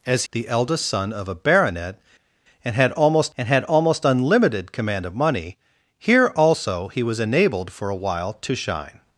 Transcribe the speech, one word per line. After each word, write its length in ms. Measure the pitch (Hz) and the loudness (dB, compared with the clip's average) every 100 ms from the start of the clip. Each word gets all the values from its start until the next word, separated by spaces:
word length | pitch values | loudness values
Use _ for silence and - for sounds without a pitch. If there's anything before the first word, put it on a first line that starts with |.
As 180 | - 127 - | -2 -2 -2
the 180 | 117 117 | -6 -2
eldest 380 | 120 123 165 - | -2 0 -2 -2
son 260 | 101 98 | -4 -4
of 160 | 107 98 | -6 -8
a 60 | |
baronet, 680 | 87 147 190 156 87 87 104 _ _ _ _ _ _ | -4 2 2 2 -2 -8 -12 _ _ _ _ _ _
and 120 | 123 | -4
had 160 | 113 127 | 2 2
almost 440 | - 151 156 147 - | 4 4 4 0 -6
and 120 | 113 | 0
had 160 | 135 | 0
almost 420 | - 156 160 156 | 2 2 2 2
unlimited 680 | 143 127 131 233 214 104 90 | 2 2 2 4 2 -2 -8
command 320 | - 107 98 | -6 -4 -4
of 100 | 87 | -6
money, 420 | 101 156 117 82 - _ _ _ _ | -2 -2 -2 -6 -16 _ _ _ _
here 300 | - 247 247 | 2 4 4
also 540 | - 156 160 - 90 95 | 4 4 4 -2 -6 -4
he 140 | 131 | -4
was 160 | 117 113 | -2 -2
enabled 520 | 110 139 196 98 92 | 0 2 2 0 -8
for 180 | - 101 | -8 -6
a 60 | |
while 380 | 98 98 85 92 | -4 -4 -4 -4
to 220 | - - | -8 -6
shine. 460 | 127 - 82 71 - _ | -4 -4 -6 -8 -18 _